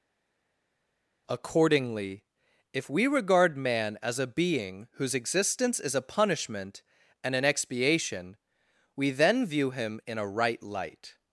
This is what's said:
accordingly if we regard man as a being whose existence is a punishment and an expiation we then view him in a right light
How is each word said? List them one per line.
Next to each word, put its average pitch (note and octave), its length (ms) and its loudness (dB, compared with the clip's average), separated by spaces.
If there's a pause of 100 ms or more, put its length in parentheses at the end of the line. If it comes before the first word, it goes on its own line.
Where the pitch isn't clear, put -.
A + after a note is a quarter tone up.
(1300)
accordingly B2 960 2 (480)
if C#3+ 160 -4
we G3 200 2
regard F3+ 500 4
man A2+ 440 0
as A#2+ 180 -4
a C3 80 0
being A#2 640 -2
whose C3 200 -4
existence G3 680 -2
is C#3 160 -4
a B2+ 60 2
punishment A2+ 800 -2 (420)
and C3 100 -2
an C3 120 2
expiation B2 920 0 (600)
we C#3 160 0
then F3+ 340 4
view C#3+ 260 0
him A2+ 360 -6
in A2+ 100 -6
a G#2 100 -4
right A#2 360 0
light G2 540 -10 (160)